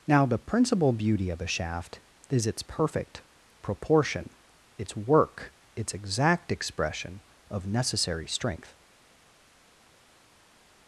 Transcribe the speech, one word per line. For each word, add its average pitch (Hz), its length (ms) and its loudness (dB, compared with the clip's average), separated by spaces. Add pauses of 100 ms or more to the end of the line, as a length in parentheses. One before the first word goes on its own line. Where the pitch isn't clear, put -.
Now 143 180 6
the 120 140 2
principal 202 540 2
beauty 107 360 2
of 85 120 -6
a 85 60 -4
shaft 85 540 -6 (280)
is 117 180 2
its - 160 -4
perfect - 600 -4 (380)
proportion - 680 0 (480)
its - 180 -10
work, 117 580 2 (220)
its 113 180 -6
exact 107 600 0
expression - 680 -6 (280)
of 98 180 -6
necessary 98 580 -2
strength. - 520 -6 (2000)